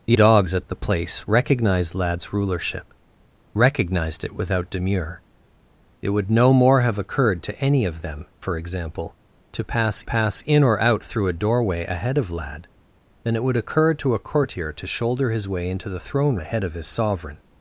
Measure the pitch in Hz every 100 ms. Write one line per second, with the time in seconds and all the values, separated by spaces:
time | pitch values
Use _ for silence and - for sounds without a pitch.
0 | - 107 107 110 87 90 - - - 87
1 | 90 - - 110 - 127 110 92 85 95
2 | 87 85 - 104 101 90 - 92 - _
3 | _ _ _ _ _ 104 127 143 87 90
4 | 80 - - - 90 92 90 92 92 98
5 | 85 87 _ _ _ _ _ _ _ _
6 | 101 104 98 113 127 135 127 135 120 104
7 | 92 - 123 87 - - 139 143 95 80
8 | 80 76 - _ - 82 87 90 82 80
9 | 82 _ _ _ _ - 107 120 110 107
10 | - 113 110 - - 151 135 104 113 107
11 | - 113 95 85 104 120 110 85 87 87
12 | 110 143 98 82 71 73 - _ _ _
13 | _ _ 117 113 127 120 - - 160 151
14 | 139 110 - 151 143 98 78 76 - -
15 | 117 127 131 113 98 92 87 92 101 92
16 | - 139 147 107 - 110 92 82 - -
17 | 110 92 73 73 _ _